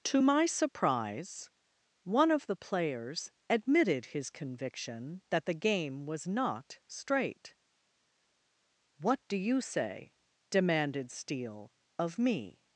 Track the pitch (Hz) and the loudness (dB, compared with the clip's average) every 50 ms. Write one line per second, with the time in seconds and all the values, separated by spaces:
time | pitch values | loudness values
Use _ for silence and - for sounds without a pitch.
0 | _ - - 269 269 269 285 294 330 330 - - 320 294 _ - - 151 131 120 | _ 2 4 6 6 6 6 4 2 2 2 0 -2 -2 _ 0 2 2 4 2
1 | 110 104 104 120 175 - - - - - _ _ _ _ _ _ _ _ _ _ | 0 -2 -4 -6 -8 -10 -14 -16 -18 -18 _ _ _ _ _ _ _ _ _ _
2 | _ 180 202 254 311 320 311 294 - - 196 _ - - 208 180 170 151 131 117 | _ 0 4 4 6 6 4 2 0 -4 -6 _ -4 -2 0 0 0 0 -2 -4
3 | 117 123 160 - - - _ _ _ _ 220 226 - 254 285 339 320 202 147 127 | -6 -6 -8 -8 -10 -12 _ _ _ _ 0 0 4 4 4 6 6 4 2 0
4 | - - - 151 131 - - - 156 131 127 123 135 127 - - - - 117 117 | 0 -4 -6 -6 -6 -6 -8 -8 -8 -8 -6 -6 -6 -8 -6 -8 -10 -8 -8 -8
5 | 120 143 170 185 _ _ 190 165 - - 170 156 - 214 214 185 160 139 131 139 | -8 -10 -10 -12 _ _ -2 -2 0 -2 -4 0 0 0 0 0 -2 -4 -6 -6
6 | 143 147 156 151 - 175 196 247 262 208 113 110 143 _ - _ _ _ - - | -6 -6 -6 -6 -4 -2 -2 0 0 -2 -2 -4 -8 _ -20 _ _ _ -16 -16
7 | - - 277 269 226 135 - _ - - _ _ _ _ _ _ _ _ _ _ | -2 0 0 0 0 -2 -4 _ -18 -20 _ _ _ _ _ _ _ _ _ _
8 | _ _ _ _ _ _ _ _ _ _ _ _ _ _ _ _ _ _ _ _ | _ _ _ _ _ _ _ _ _ _ _ _ _ _ _ _ _ _ _ _
9 | 147 208 262 - _ _ 202 196 180 226 262 269 - - - 165 120 104 95 - | 0 0 0 0 _ _ -4 -2 0 0 0 0 -2 -2 -2 -2 -2 -2 -4 -8
10 | - - _ _ _ _ _ _ _ _ - 196 185 175 165 156 147 143 131 139 | -12 -18 _ _ _ _ _ _ _ _ 2 4 4 4 4 2 2 0 -2 -4
11 | 131 127 - - - - 151 127 123 113 107 107 104 107 _ _ _ _ _ - | -6 -6 -10 -14 -8 -6 -6 -4 -4 -8 -8 -12 -16 -20 _ _ _ _ _ -4
12 | 170 170 170 - 240 262 220 143 104 87 - _ _ _ _ | -4 -2 0 0 0 2 0 0 -4 -8 -14 _ _ _ _